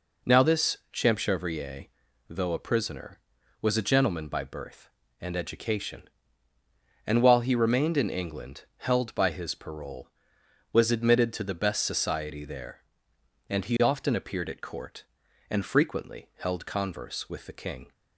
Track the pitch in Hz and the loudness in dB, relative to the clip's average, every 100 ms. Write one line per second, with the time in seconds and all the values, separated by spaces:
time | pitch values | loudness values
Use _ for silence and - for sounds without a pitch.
0 | _ _ - 127 139 165 - - _ - | _ _ 6 6 8 4 0 -4 _ 0
1 | 123 107 - 92 87 80 69 67 - _ | 2 2 0 0 0 -4 -6 -8 -12 _
2 | _ _ _ 87 90 82 - 117 - 67 | _ _ _ -4 -2 -2 0 -2 -2 -8
3 | - - _ _ _ _ 110 104 101 135 | -12 -18 _ _ _ _ 0 0 2 2
4 | 123 82 76 73 69 78 - - - _ | 2 0 -4 -6 -6 -8 -10 -14 -20 _
5 | _ _ 90 90 87 - - 107 - - | _ _ -6 -4 -6 -8 -4 -4 -4 -12
6 | - _ _ _ _ _ _ _ _ _ | -18 _ _ _ _ _ _ _ _ _
7 | - 117 123 123 120 123 113 123 156 156 | 0 6 8 6 4 2 2 2 2 0
8 | 104 71 87 76 62 67 - _ - 127 | 0 -2 -6 -8 -10 -14 -20 _ 0 0
9 | 120 - 95 80 85 - - 78 71 65 | 0 0 0 0 -8 -8 -10 -8 -8 -10
10 | - _ _ _ _ _ _ 113 110 117 | -14 _ _ _ _ _ _ 4 4 2
11 | 117 120 117 - 98 87 104 - - 90 | 4 4 4 0 -6 0 0 0 -4 -2
12 | - 78 76 73 73 69 62 - _ _ | -2 -2 -4 -8 -8 -8 -10 -14 _ _
13 | _ _ _ _ _ 101 101 117 120 143 | _ _ _ _ _ -4 0 2 4 2
14 | - 107 - 92 85 - - - 64 - | 0 -2 -2 -6 -4 -8 -8 -8 -10 -14
15 | _ _ _ _ _ 104 - 143 - - | _ _ _ _ _ -4 2 2 2 -2
16 | - 58 - _ 90 90 - 101 98 85 | -6 -14 -16 _ -4 -4 -4 -4 -4 -6
17 | 58 - - 78 - - 95 67 64 _ | -10 -10 -8 -10 -10 -10 -8 -8 -14 _
18 | _ | _